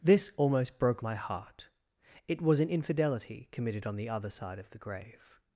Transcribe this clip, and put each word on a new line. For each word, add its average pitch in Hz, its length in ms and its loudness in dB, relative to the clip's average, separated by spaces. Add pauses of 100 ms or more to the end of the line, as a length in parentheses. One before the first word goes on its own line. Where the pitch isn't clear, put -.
This 196 320 6
almost 135 440 2
broke 123 260 2
my 110 140 -4
heart; - 540 -10 (580)
it 170 120 -2
was 156 200 4
an 160 80 2
infidelity 147 800 -2
committed 110 340 -4
on 104 120 -4
the 110 120 -6
other 104 220 -6
side 95 300 -10
of 98 100 -16
the - 80 -20
grave. 101 600 -14 (160)